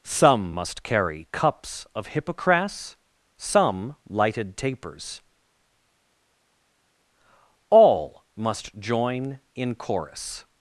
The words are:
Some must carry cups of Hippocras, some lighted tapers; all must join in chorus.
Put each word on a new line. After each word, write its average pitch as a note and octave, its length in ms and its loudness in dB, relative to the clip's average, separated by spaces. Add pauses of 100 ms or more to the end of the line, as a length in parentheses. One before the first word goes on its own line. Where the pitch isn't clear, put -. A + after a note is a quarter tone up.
Some A2 500 4
must F2 300 -8
carry E2+ 480 -2
cups - 540 -4 (100)
of A2 140 -8
Hippocras, - 840 -2 (420)
some B2+ 600 0 (100)
lighted G#2 500 -2
tapers; F2 640 -10 (2500)
all B2+ 560 6 (100)
must A2 420 -6
join B2 600 -4 (160)
in B2 200 -4
chorus. - 720 -8 (160)